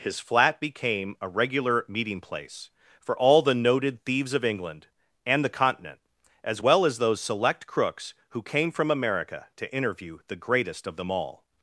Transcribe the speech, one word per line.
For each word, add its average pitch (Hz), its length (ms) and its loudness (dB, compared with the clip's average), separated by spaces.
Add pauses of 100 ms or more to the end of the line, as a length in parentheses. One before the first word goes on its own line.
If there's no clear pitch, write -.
His 98 180 -6
flat 127 400 2
became 110 600 -4
a 95 80 -6
regular 123 580 0
meeting 104 340 -6
place - 500 -12 (280)
for - 160 -4
all 143 280 8
the 139 100 4
noted 123 500 2
thieves 131 300 -2
of 131 100 0
England 90 440 -4 (400)
and 139 180 2
the 123 100 -4
Continent, 90 440 -2 (440)
as 110 160 -4
well 147 280 6
as 123 140 0
those 113 220 2
select 117 460 -2
crooks - 480 -4 (140)
who 120 120 -8
came 156 300 -2
from 156 220 0
America 98 640 -2
to - 180 -10
interview 92 540 -6
the 98 80 -8
greatest 110 500 -2
of 87 80 -8
them 90 160 -8
all. 85 340 -6 (180)